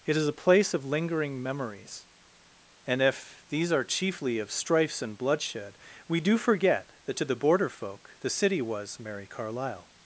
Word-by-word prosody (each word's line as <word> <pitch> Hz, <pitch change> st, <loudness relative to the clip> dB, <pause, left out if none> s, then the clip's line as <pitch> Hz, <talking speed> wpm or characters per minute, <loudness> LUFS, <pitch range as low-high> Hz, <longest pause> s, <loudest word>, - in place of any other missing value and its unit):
It 155 Hz, 0 st, +1 dB
is 155 Hz, -1 st, +2 dB
a 145 Hz, -, 0 dB
place 190 Hz, +2 st, +5 dB
of 170 Hz, -5 st, -1 dB
lingering 150 Hz, -2 st, -2 dB
memories, 130 Hz, -7 st, -7 dB, 0.8 s
and 125 Hz, +1 st, +2 dB
if 135 Hz, 0 st, 0 dB
these 165 Hz, +3 st, -1 dB
are -, -, +3 dB
chiefly 145 Hz, -11 st, -1 dB
of 105 Hz, -1 st, -6 dB
strifes 160 Hz, -5 st, +1 dB
and 110 Hz, -3 st, -7 dB
bloodshed 125 Hz, -6 st, -2 dB, 0.3 s
we 165 Hz, 0 st, +1 dB
do 205 Hz, +7 st, +4 dB
forget 215 Hz, -6 st, +3 dB, 0.2 s
that -, -, -4 dB
to -, -, 0 dB
the -, -, -1 dB
Border -, -, +3 dB
folk -, -, -12 dB
the -, -, -2 dB
city 195 Hz, -2 st, +2 dB
was 105 Hz, -3 st, -6 dB
"Merrie 105 Hz, -4 st, -11 dB
Carlisle." 110 Hz, -4 st, -7 dB
145 Hz, 175 wpm, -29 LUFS, 115-170 Hz, 0.8 s, place